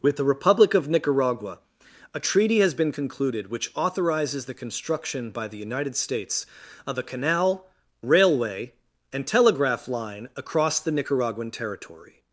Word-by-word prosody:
With 145 +1 +2
the 140 - 0
Republic 190 - +5
of 180 -7 +3
Nicaragua 135 - 0 0.5
a - - -5
treaty 220 +3 +3
has 190 -5 +5
been 155 +1 0
concluded 130 -7 -4
which 120 - -3
authorizes 155 -7 -1
the 130 - -9
construction 135 +1 -5
by 110 0 -7
the 105 - -13
United 125 +6 -5
States - - -2 0.4
of - - -5
a - - -2
canal, 170 +8 0 0.4
railway, 125 - +3 0.4
and 135 0 -6
telegraph 145 - +3
line 115 -1 -7
across 155 -1 +1
the 160 +1 -3
Nicaraguan 125 -6 -2
territory. 100 -8 -10
140 Hz, 140 wpm, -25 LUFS, 120-160 Hz, 0.5 s, Republic